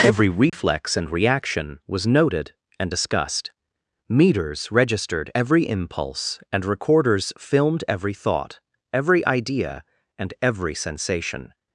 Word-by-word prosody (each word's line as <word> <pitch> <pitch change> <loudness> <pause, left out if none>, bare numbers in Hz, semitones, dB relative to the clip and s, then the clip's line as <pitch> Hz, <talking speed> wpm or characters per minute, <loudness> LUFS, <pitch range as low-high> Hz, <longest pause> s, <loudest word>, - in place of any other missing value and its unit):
Every 110 -2 +6
reflex 130 - +1
and 80 -2 -4
reaction 85 - 0
was 95 +3 -3
noted 145 +5 +3 0.3
and - - -3
discussed. - - -1 0.6
Meters 115 - +2
registered 110 -9 +1
every 140 +8 +3
impulse 85 -10 -4
and 95 -1 -1
recorders 105 - +2
filmed 150 +3 +1
every 100 +1 -2
thought, 100 - -4 0.3
every 170 +8 +3
idea, 125 - -1 0.3
and 95 -2 -7
every 115 -8 0
sensation. 65 -7 -5
110 Hz, 110 wpm, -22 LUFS, 90-135 Hz, 0.6 s, Every